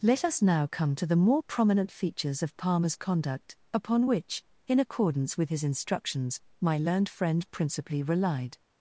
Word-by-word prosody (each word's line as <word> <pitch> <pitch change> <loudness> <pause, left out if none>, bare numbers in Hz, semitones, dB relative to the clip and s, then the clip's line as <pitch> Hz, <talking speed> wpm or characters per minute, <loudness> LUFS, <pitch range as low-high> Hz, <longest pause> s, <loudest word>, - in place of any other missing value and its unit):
Let 250 +9 +4
us 330 -8 0
now 165 -7 +4
come 145 -1 -1
to 165 - -3
the 170 0 +2
more 235 - +5
prominent 200 -7 +2
features 150 -6 -3
of 155 -2 -4
Palmer's 170 -3 +1
conduct, 155 -8 -3 0.2
upon 235 +3 +2
which, 250 - -1 0.2
in 255 +1 +4
accordance 160 - 0
with 165 -3 0
his 155 -2 -2
instructions, 135 -2 -2 0.2
my 165 -3 +2
learned 180 +6 +1
friend 170 0 -1
principally 150 -3 -3
relied. 160 -6 -1
170 Hz, 165 wpm, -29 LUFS, 150-200 Hz, 0.2 s, more